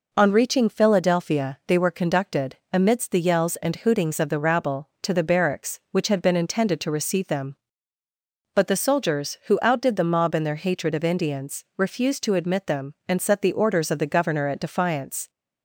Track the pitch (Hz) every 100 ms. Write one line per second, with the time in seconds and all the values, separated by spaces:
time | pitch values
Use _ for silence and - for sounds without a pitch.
0 | _ - 208 208 247 277 220 - 214 202
1 | 180 175 - 151 135 139 - 180 175 -
2 | 170 180 202 147 135 - _ 185 190 240
3 | - 185 170 170 165 - 165 165 226 220
4 | 160 - 151 151 156 170 147 139 - _
5 | - 180 160 180 165 - - - _ 190
6 | - 196 180 175 170 - 220 160 - 151
7 | - 190 185 147 135 139 _ _ _ _
8 | _ _ _ _ _ - 190 190 - 285
9 | 185 147 143 - - 202 226 254 262 196
10 | 170 170 170 160 156 151 185 180 160 151
11 | 165 175 156 139 139 - _ - 190 -
12 | 254 277 - 185 170 190 - 143 139 -
13 | - 180 - 202 190 - 214 185 156 151
14 | 147 180 175 151 143 135 165 - 180 151
15 | 135 - - _ _ _